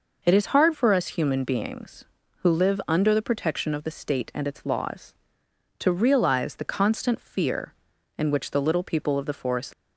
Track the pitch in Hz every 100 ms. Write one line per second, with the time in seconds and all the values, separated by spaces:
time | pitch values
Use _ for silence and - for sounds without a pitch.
0 | _ _ - 196 - 277 320 311 233 190
1 | - - 147 135 127 123 92 - - -
2 | - _ _ _ 175 165 190 196 - 165
3 | 202 214 214 226 170 - 156 151 156 -
4 | - 135 - - 143 - 139 120 - -
5 | - _ _ _ _ _ _ _ 185 180
6 | 247 277 160 131 127 - - - 202 226
7 | - 233 _ - 143 76 - _ _ _
8 | _ - 156 143 - 143 139 175 180 156
9 | 147 139 139 143 127 123 - - _